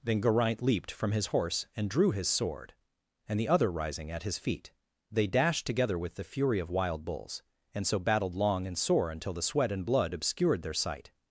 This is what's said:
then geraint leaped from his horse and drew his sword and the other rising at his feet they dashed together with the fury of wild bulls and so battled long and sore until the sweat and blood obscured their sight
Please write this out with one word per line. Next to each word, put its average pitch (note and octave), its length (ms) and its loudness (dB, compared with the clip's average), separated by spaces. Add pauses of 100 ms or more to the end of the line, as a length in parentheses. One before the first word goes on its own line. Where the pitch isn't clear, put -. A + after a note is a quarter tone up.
then A2 160 2
geraint A2+ 440 2
leaped B2 280 2
from A2 200 -2
his G#2+ 160 0
horse F2+ 480 0
and G#2 120 -2
drew D3+ 220 4
his G2 180 -2
sword D2+ 460 -2 (560)
and G#2+ 100 0
the A2+ 80 0
other D3 240 4
rising D#2 380 -4
at E2 140 -6
his - 160 -4
feet - 320 -6 (400)
they A2 160 2
dashed C#3 400 2
together A#2 320 0
with E2+ 160 -6
the G2 80 -8
fury C3+ 340 0
of E2+ 140 -2
wild F2 340 0
bulls C2 380 -6 (320)
and G2+ 100 -2
so G#2 140 2
battled G2 340 2
long F#2+ 320 0
and F#2 100 -6
sore A2 360 2
until D#2+ 220 -4
the E2+ 100 -2
sweat C3 280 0
and F#2+ 140 -2
blood A2 300 0
obscured G#2+ 480 0
their D#2+ 100 -6
sight - 380 -4 (200)